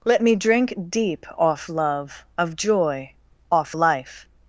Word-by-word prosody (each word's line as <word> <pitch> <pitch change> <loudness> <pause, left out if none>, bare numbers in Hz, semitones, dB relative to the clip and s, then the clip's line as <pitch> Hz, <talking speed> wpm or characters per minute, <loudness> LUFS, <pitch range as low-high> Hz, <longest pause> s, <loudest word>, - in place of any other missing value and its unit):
Let 235 0 +3
me 230 -1 +6
drink 225 +3 +3 0.2
deep 195 -6 -2
off 160 -1 +1
love, 150 -3 -3
of 170 -1 -2
joy, 155 -9 0 0.4
off 160 -2 +1
life. 160 -5 0
165 Hz, 135 wpm, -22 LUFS, 150-215 Hz, 0.4 s, me